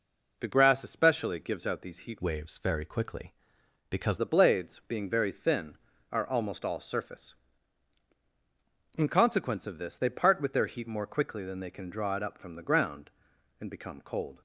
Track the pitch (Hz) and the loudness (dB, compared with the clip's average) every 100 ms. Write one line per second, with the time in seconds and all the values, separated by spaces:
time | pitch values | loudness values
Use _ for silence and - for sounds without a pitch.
0 | _ _ _ _ 110 131 135 127 117 - | _ _ _ _ 0 6 6 4 -2 4
1 | 160 - 110 87 - 101 107 87 92 87 | 4 4 -2 -4 -4 -4 -2 -4 -8 -12
2 | - 113 87 78 76 - 95 78 78 - | -12 -4 -2 -2 -6 -4 -2 -2 -2 -4
3 | 110 - - _ _ _ _ _ _ 92 | -4 -6 -10 _ _ _ _ _ _ -2
4 | - 92 110 170 175 101 82 - _ 113 | 0 0 4 6 6 6 -2 -16 _ -4
5 | 98 117 104 - 165 127 78 - _ _ | 0 0 0 0 0 0 -4 -16 _ _
6 | _ 117 - 127 107 92 98 82 - 120 | _ -4 0 -2 -2 -4 -4 -4 -4 -4
7 | - - - - _ _ _ _ _ _ | -4 -16 -18 -20 _ _ _ _ _ _
8 | _ _ _ _ _ _ _ _ _ - | _ _ _ _ _ _ _ _ _ 0
9 | 151 175 233 185 - 104 - 80 85 - | 4 6 4 2 -2 -4 -6 -6 -8 -2
10 | 127 - 180 180 143 131 104 123 113 107 | -2 4 4 4 0 0 0 -4 -6 -6
11 | 104 - 143 107 95 95 92 - 90 101 | -4 -2 -2 -4 -6 -6 -8 -8 -8 -4
12 | 101 98 101 - 90 85 87 156 98 71 | -2 -2 -4 -8 -12 -10 0 0 0 -6
13 | 73 _ _ _ _ _ 107 - 98 73 | -16 _ _ _ _ _ -10 -8 -10 -12
14 | - 107 76 - | -6 -4 -4 -8